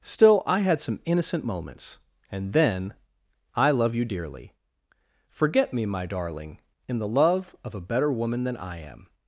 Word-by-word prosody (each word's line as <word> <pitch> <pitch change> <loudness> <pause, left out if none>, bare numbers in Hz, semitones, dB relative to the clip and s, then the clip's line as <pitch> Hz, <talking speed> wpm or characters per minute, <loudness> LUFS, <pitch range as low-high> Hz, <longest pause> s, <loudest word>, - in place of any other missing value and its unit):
Still, 215 -2 +6
I 190 +2 +2
had 175 -7 +2
some - - -4
innocent 170 -2 0
moments, 95 -8 -8 0.3
and 95 0 -6
then 100 -12 +2 0.6
I 140 +5 +5
love 115 -4 +1
you 120 +1 0
dearly. 85 - -8 0.8
Forget 155 - +1
me, 115 -3 -1
my 95 -3 -4
darling, 85 -5 -7 0.3
in 125 -2 -3
the 105 - -4
love 170 - +2
of - - -9
a 100 - -7
better 125 +11 0
woman 120 0 -2
than 125 -1 -3
I 90 -5 -10
am. 75 -7 -17
115 Hz, 170 wpm, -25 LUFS, 95-150 Hz, 0.8 s, Still